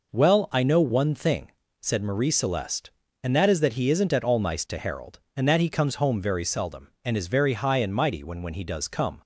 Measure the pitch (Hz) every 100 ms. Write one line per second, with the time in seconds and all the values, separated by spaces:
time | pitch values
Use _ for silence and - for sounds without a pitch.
0 | _ 107 156 208 - 131 127 165 143 120
1 | 147 143 165 104 - _ _ _ - 113
2 | 104 98 135 - 107 85 - - - _
3 | _ _ 127 135 202 185 147 117 123 165
4 | 190 131 117 120 95 80 - 80 92 67
5 | 64 - _ - 131 165 170 - 147 -
6 | 143 110 101 90 85 120 90 69 67 _
7 | 123 110 85 127 143 110 135 135 101 104
8 | 147 82 73 85 87 80 87 80 - -
9 | 120 73